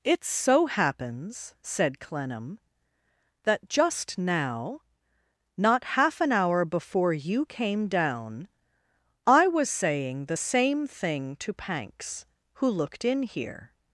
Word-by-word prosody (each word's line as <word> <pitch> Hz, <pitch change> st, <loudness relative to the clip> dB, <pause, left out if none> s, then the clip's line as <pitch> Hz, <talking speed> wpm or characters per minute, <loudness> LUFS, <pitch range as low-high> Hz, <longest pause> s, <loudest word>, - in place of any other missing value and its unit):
'It 330 Hz, +6 st, +2 dB
so 275 Hz, +5 st, +4 dB
happens,' 140 Hz, -, -3 dB
said 140 Hz, -2 st, -1 dB
Clennam, 135 Hz, -, -8 dB, 0.8 s
'that 210 Hz, -3 st, +1 dB
just 315 Hz, -6 st, +1 dB
now, 175 Hz, -, -2 dB, 0.7 s
not 225 Hz, +6 st, +4 dB
half 310 Hz, +5 st, +2 dB
an 320 Hz, -5 st, +3 dB
hour 175 Hz, -5 st, +3 dB
before 175 Hz, +2 st, 0 dB
you 185 Hz, -, -2 dB
came 215 Hz, -6 st, -2 dB
down, 140 Hz, -, -2 dB, 0.8 s
I 290 Hz, +9 st, +9 dB
was 315 Hz, -7 st, +1 dB
saying 140 Hz, -2 st, -2 dB
the 165 Hz, +3 st, -3 dB
same 265 Hz, -, +1 dB
thing 145 Hz, -, -5 dB
to 210 Hz, -, -6 dB
Pancks, -, -, -8 dB, 0.3 s
who 265 Hz, -1 st, 0 dB
looked 170 Hz, -2 st, -4 dB
in 260 Hz, +3 st, +1 dB
here. 245 Hz, -, -9 dB
190 Hz, 120 wpm, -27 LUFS, -, 0.8 s, I